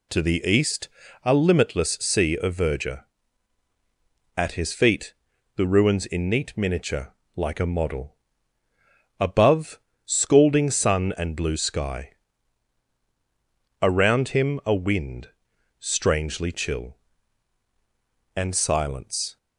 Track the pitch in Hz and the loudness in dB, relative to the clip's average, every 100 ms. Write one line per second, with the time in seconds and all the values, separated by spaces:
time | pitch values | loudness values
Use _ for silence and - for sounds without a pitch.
0 | _ 92 82 85 87 110 151 - - _ | _ -2 0 0 2 2 2 -6 -12 _
1 | - - 123 143 170 170 117 90 80 - | -20 -8 0 2 4 2 2 0 -4 -4
2 | - - 82 80 92 87 82 69 64 65 | -4 0 0 0 -4 -2 -2 -2 -6 -10
3 | _ _ _ _ _ _ _ _ _ _ | _ _ _ _ _ _ _ _ _ _
4 | _ _ _ - 85 - 82 - - 92 | _ _ _ -4 -4 -4 -6 2 2 2
5 | - _ _ _ _ - 92 101 104 98 | -6 _ _ _ _ -4 2 4 4 2
6 | - 87 90 117 - - 98 87 - 71 | -2 -4 -2 -2 -4 -4 -2 -2 -4 -8
7 | 69 _ _ - 78 76 87 85 78 67 | -8 _ _ -6 -6 -4 -4 -2 -4 -6
8 | 67 _ _ _ _ _ _ _ _ _ | -12 _ _ _ _ _ _ _ _ _
9 | _ _ 95 - 113 160 156 - _ _ | _ _ -2 4 4 4 -2 -18 _ _
10 | - - - 143 147 147 143 - 113 95 | -6 -4 6 6 8 4 0 0 2 2
11 | 95 - 85 78 82 78 - 85 69 65 | 0 -2 -6 -2 -4 -2 -4 -6 -6 -8
12 | 69 _ _ _ _ _ _ _ _ _ | -12 _ _ _ _ _ _ _ _ _
13 | _ _ _ _ _ _ _ _ 98 92 | _ _ _ _ _ _ _ _ 0 4
14 | 98 123 131 135 135 143 - 101 92 101 | 2 2 0 -2 -2 -2 -2 0 0 -2
15 | 69 62 - _ _ _ _ _ - - | -4 -10 -16 _ _ _ _ _ -8 0
16 | 95 78 78 - 87 - - 65 62 - | 2 0 -2 -4 -6 -4 -6 -6 -8 -18
17 | _ _ _ _ _ _ _ _ _ _ | _ _ _ _ _ _ _ _ _ _
18 | _ _ _ - 92 92 - 78 73 67 | _ _ _ -6 -4 -2 0 0 0 -6
19 | - - - - _ | -10 -8 -8 -12 _